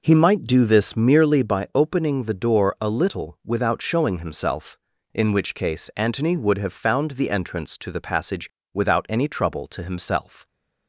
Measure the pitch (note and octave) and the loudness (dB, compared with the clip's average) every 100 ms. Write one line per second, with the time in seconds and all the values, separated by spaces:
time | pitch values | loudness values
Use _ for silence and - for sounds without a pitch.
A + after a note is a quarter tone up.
0 | - D#3+ E3+ G3+ A2+ B2+ A2+ G#2+ - A2+ | 6 6 6 2 2 2 6 4 4 0
1 | A#2 D3+ D3+ D3 G#2+ G2 G2+ - D3+ F3+ | 4 4 4 2 2 -2 0 0 0 0
2 | D#3 C#3 A2 G2 A#2 A2 G2 - G#2+ A2+ | -2 -2 -4 -2 2 4 2 0 -4 0
3 | F#3+ F#2 D#2 - - A2+ A#2 A#2 - E3+ | -2 -2 -10 -12 -6 -2 -2 -2 -2 0
4 | C#3 F2 E2+ D2 F2 D2 - - _ _ | 0 -2 -6 -4 -4 -4 -10 -20 _ _
5 | _ - G#2+ G2+ - - F2+ D#2+ - - | _ -2 0 0 -2 -4 -4 -4 -8 -4
6 | A2+ A#2 D3+ F3+ G#2 G2 G2 - A2+ B2 | -4 -2 -2 0 0 0 -2 -4 -2 -2
7 | D3+ C3 C3+ G2 F2 F2 D#2 - - E2+ | -4 -4 -2 -2 -4 -6 -6 -8 -8 -8
8 | - E2+ - F#2 - _ _ F#2+ G2 E2+ | -4 -4 -4 -8 -8 _ _ -2 2 0
9 | - A2+ C#3+ - F2+ D2+ C#2+ - F2+ F2+ | 0 -2 -2 -2 -4 -4 -10 -10 -8 -6
10 | - F#2+ - - _ _ _ _ | -2 -4 -4 -20 _ _ _ _